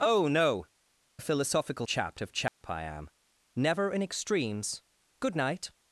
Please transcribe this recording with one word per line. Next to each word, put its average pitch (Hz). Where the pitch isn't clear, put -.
"Oh 214
no! 143
A -
philosophical 143
chap -
of 104
chap, -
I 82
am! 76
Never 165
in 196
extremes. 123
Good 226
night!" 147